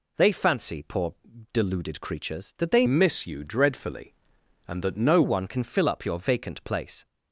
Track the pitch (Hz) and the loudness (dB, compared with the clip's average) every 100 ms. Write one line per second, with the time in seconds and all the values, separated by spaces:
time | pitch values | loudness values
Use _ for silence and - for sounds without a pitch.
0 | _ - 196 185 185 135 - 78 - 101 | _ 4 4 4 0 2 -2 -4 -4 -2
1 | 85 - 113 117 110 117 101 92 82 78 | -2 -4 -20 -20 -4 0 0 0 -4 -8
2 | - 78 - 82 - - 170 240 254 139 | -8 -6 -6 -8 -10 -6 2 4 4 4
3 | 185 - 90 71 73 113 143 - - 62 | 4 2 -4 -8 -6 2 2 2 -8 -8
4 | - _ _ _ _ _ - 87 95 101 | -14 _ _ _ _ _ -8 -4 -2 0
5 | 123 175 147 98 95 127 117 - 151 85 | 4 4 4 0 -2 -4 -2 0 0 0
6 | 101 87 107 123 - 69 - 95 65 - | -4 -2 -2 -2 -4 -12 -4 -4 -4 -12
7 | - _ _ | -14 _ _